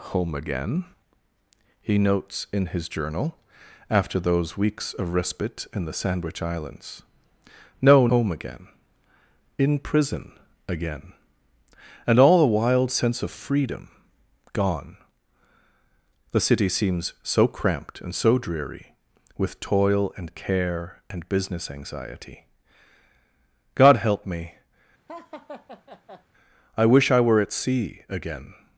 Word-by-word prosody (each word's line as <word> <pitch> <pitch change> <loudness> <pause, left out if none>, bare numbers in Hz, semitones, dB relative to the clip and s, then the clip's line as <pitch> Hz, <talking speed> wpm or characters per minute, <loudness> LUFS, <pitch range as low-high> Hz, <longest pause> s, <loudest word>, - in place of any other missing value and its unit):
"Home 90 -3 -1
again," 75 - -4 0.9
he 105 -1 0
notes 100 -1 -1
in 100 -2 -2
his 85 -1 -5
journal, 80 - -5 0.5
after - - +1
those 85 0 -1
weeks 105 +1 -2
of 90 -3 -5
respite 90 0 -2
in 90 - -4
the 80 - -8
Sandwich 90 -4 -3
Islands. 85 -3 -8 0.8
"No, 135 -2 +9
home 120 -5 +3
again, 80 - -10 0.9
in 145 +2 +3
prison 150 0 -2 0.3
again, 80 -4 -7 0.9
and 115 0 +5
all 145 +7 +9
the 125 -9 +4
wild 125 +3 +2
sense 120 0 0
of - - -4
freedom 140 -2 -4 0.6
gone. 95 -7 -2 1.4
The - - +3
city 95 - +3
seems 90 -2 0
so - - +4
cramped - - -4
and 90 +1 -8
so 115 +3 +4
dreary 85 -10 -8 0.4
with - - -4
toil 100 0 +1
and 85 -3 -11
care 90 0 -4
and 90 -4 -10
business 95 -5 -3
anxiety. 70 0 -12 1.3
God 140 +1 +9
help 105 -3 -1
me, 85 -2 -8 2.2
I 115 0 +4
wish 135 +2 +6
I 125 - +6
were 115 -3 +5
at 105 - -2
sea 125 - -1
again!" - - -9
100 Hz, 115 wpm, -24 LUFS, 85-120 Hz, 2.2 s, No